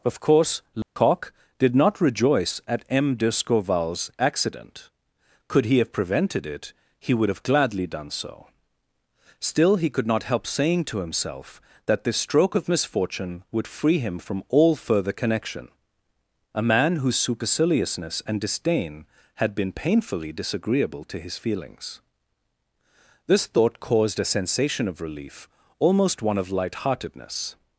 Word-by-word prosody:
Of 120 -1 -2
course, 155 +1 +4
Lecoq 110 -1 +1 0.3
did 130 -1 +4
not 150 +9 +4
rejoice 130 - +2
at 120 0 -3
M. 135 0 +2
d'Escorval's 105 -7 0
accident; - - -2 0.6
could - - +3
he 130 +4 +4
have 115 - +1
prevented 105 - -1
it, 75 -1 -10 0.2
he 130 - -1
would 110 -3 +2
have 100 - -4
gladly 130 -9 +2
done 75 -4 -10
so. - - -8 0.9
Still, 180 +7 +4
he 165 -5 0
could 115 - -3
not 110 +3 0
help 120 -2 -1
saying 165 +3 +1
to 105 - -4
himself 85 -3 -5 0.2
that - - +1
this - - 0
stroke 180 +6 +3
of 175 - -1
misfortune 95 - -2
would 110 -1 -3
free 160 +3 +1
him 90 -8 -5
from 95 +2 -7
all 155 +4 +6
further 100 -6 0
connection 110 -2 -4 0.9
a 105 - -1
man 125 +10 +4
whose 130 -5 0
superciliousness 115 - 0
and 110 -1 -3
disdain 100 - -2 0.3
had 110 -2 -1
been 95 -2 -3
painfully 155 - -1
disagreeable - - -2
to - - -10
his - - -8
feelings. - - -7 1.3
This - - +4
thought 115 +1 +2
caused 110 -4 +1
a - - -1
sensation 105 +6 0
of 85 -4 -8
relief 75 -4 -11 0.3
almost 185 - +3
one 105 -2 +1
of 95 0 -5
light 95 -2 -3
heartedness. - - -5
115 Hz, 145 wpm, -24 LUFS, 95-145 Hz, 1.3 s, all